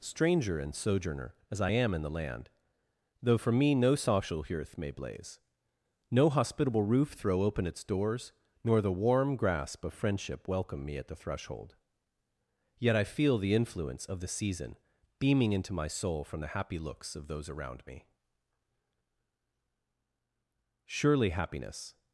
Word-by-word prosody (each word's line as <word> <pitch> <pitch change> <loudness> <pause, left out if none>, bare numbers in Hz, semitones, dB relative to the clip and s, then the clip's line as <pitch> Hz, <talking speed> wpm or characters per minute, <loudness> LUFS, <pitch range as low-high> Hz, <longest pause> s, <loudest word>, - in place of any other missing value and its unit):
Stranger 160 - +2
and 75 0 -6
sojourner 85 - -2 0.2
as - - -4
I - - +2
am 115 -2 +3
in 80 -2 -3
the 75 - -5
land 75 -5 -6 0.7
though 120 -1 +5
for 115 +1 0
me 140 +4 +5
no 130 +2 +6
social 95 - 0
hearth - - -7
may 70 - -6
blaze, - - -12 0.7
no 140 +7 +7
hospitable 135 -6 +2
roof 130 +8 +3
throw 95 -2 0
open 100 -3 +1
its 85 - -7
doors, 110 +4 -2 0.3
nor 115 -1 +5
the 100 -3 +1
warm 130 +8 +3
grasp 90 - -1
of - - -5
friendship 100 -1 -4
welcome 95 -7 -3
me 75 -1 -7
at 65 - -8
the - - -11
threshold - - -9 1.0
yet 120 -2 +4
I 105 - +4
feel 145 +1 +3
the 100 +1 +1
influence 90 - -1
of 95 -2 -7
the 90 - -7
season 95 -4 -4 0.4
beaming 135 -5 +4
into 95 0 -2
my 75 -4 -3
soul 80 -3 -3
from 75 +1 -8
the 75 - -8
happy 95 -2 -4
looks 80 -2 -9
of 75 -1 -12
those 75 -2 -8
around - - -9
me. - - -17 2.8
Surely 145 -8 +4
happiness 90 - -6
100 Hz, 155 wpm, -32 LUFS, 80-120 Hz, 2.8 s, no